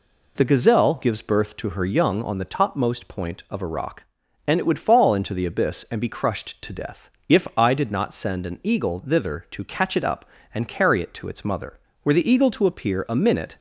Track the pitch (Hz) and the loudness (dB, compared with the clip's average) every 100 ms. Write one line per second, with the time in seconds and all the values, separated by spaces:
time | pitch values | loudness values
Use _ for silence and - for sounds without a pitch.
0 | _ _ _ - 127 135 165 226 113 156 | _ _ _ -2 2 4 6 6 4 2
1 | 120 110 - 104 107 - 107 90 92 123 | -2 -2 0 0 0 -4 -8 -2 0 2
2 | 147 101 113 98 92 - 202 147 120 120 | 0 -2 -4 -4 -6 0 0 2 -2 -2
3 | - - 85 - - 95 90 78 - - | -8 -6 -6 -6 -10 -8 -6 -4 -6 -10
4 | _ _ _ _ - 170 156 151 - 240 | _ _ _ _ -2 0 2 0 4 6
5 | 170 101 98 92 90 107 85 - - 110 | 6 2 0 -2 -2 0 -2 -2 -6 -4
6 | 117 - 123 107 - - - - - - | -4 -2 -4 -4 -12 -14 -12 -10 -10 -14
7 | _ _ - 165 - - 117 135 120 98 | _ _ 2 2 2 2 2 2 -2 -2
8 | - - 104 92 90 90 196 226 107 90 | -4 -4 -4 -4 -6 -6 -2 -2 -2 -4
9 | 131 160 92 76 - - 101 - - - | -2 -2 -2 -8 -10 -12 -10 -4 -2 -2
10 | 123 71 - - _ 107 107 - 185 107 | -2 -6 -10 -20 _ -8 -8 0 2 2
11 | 82 - 95 - 104 92 - - _ _ | -2 -8 -10 -6 -4 -4 -6 -16 _ _
12 | 143 151 214 247 262 - 196 - 104 95 | 2 2 4 4 2 2 0 0 -4 -2
13 | - 117 220 113 80 - | -2 0 2 0 -4 -12